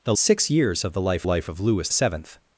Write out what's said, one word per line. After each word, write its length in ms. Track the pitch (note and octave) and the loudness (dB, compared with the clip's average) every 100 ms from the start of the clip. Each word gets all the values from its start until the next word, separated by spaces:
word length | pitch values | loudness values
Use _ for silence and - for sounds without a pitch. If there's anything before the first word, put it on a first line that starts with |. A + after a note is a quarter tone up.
The 120 | - G#2 | 0 0
six 320 | - G#3 - | 2 2 2
years 340 | D3+ B2 E2+ | 2 2 0
of 80 | F#2+ | -4
the 80 | F#2+ | -2
life 260 | F#2 F2+ | 0 0
life 280 | F2+ F2 D#2 | 0 0 -2
of 120 | D#2+ | -2
Louis 280 | G#2+ G2+ D#2+ | 0 0 0
Seventh. 480 | - B2 D#2+ D#2 - _ | 0 0 -2 -12 -20 _